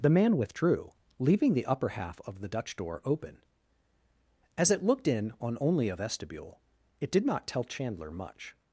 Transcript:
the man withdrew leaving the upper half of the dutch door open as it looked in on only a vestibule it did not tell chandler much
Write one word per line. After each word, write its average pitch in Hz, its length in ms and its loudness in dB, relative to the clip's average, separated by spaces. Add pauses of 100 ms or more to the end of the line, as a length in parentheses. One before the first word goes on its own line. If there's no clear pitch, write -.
the 143 80 4
man 202 260 6
withdrew 123 580 0 (260)
leaving 196 340 4
the 123 140 0
upper 127 220 0
half 87 320 -8
of 95 200 -12
the 101 60 -8
dutch 110 280 -6
door 82 300 -6
open - 380 -4 (1120)
as 175 140 4
it 196 120 2
looked 254 240 2
in 110 320 0
on 117 200 -4
only 139 300 2
a 90 80 -2
vestibule 80 640 -8 (400)
it 147 100 -4
did 202 140 2
not - 240 -2
tell 123 160 -2
chandler 90 460 -6
much - 440 -12 (180)